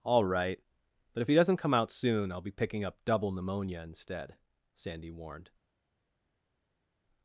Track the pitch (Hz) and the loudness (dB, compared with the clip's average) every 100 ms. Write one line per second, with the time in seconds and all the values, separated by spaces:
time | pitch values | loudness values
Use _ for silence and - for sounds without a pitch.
0 | - 120 95 92 92 95 _ _ _ _ | 4 4 4 2 0 -4 _ _ _ _
1 | _ 117 120 151 175 185 156 123 113 - | _ -4 4 6 6 2 2 2 2 0
2 | 123 110 98 90 95 - 113 107 98 - | 2 2 0 -4 -8 -4 -4 -2 -6 -6
3 | - 110 101 95 92 101 98 85 82 82 | 0 0 0 -4 -4 -4 -4 -6 -10 -14
4 | - 87 71 - _ _ _ - - 82 | -10 -10 -10 -16 _ _ _ -12 -10 -10
5 | 82 82 80 76 95 _ _ _ _ _ | -12 -12 -12 -14 -16 _ _ _ _ _
6 | _ _ _ _ _ _ _ _ _ _ | _ _ _ _ _ _ _ _ _ _
7 | _ _ | _ _